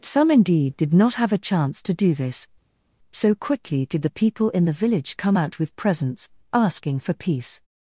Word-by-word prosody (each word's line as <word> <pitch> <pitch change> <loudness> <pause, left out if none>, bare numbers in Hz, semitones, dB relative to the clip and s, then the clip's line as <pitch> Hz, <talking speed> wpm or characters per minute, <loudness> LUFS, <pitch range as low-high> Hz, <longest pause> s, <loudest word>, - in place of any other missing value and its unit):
Some 300 +2 +6
indeed 170 - +3
did 160 0 +1
not 230 +6 +5
have 235 -3 0
a 205 - +3
chance 155 -9 -1
to 195 - 0
do 175 -2 +2
this, 130 -3 -2 0.6
so 210 -1 +4
quickly 175 - -4
did 160 +3 -4
the 155 - -1
people 220 +4 0
in 180 -4 +1
the 160 - 0
village 195 - -1
come 200 0 +1
out 160 -2 -2
with 160 -2 -5
presents, 155 - -2 0.2
asking 165 - +1
for 175 - -4
peace. 145 -10 -3
175 Hz, 190 wpm, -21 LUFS, 145-215 Hz, 0.6 s, Some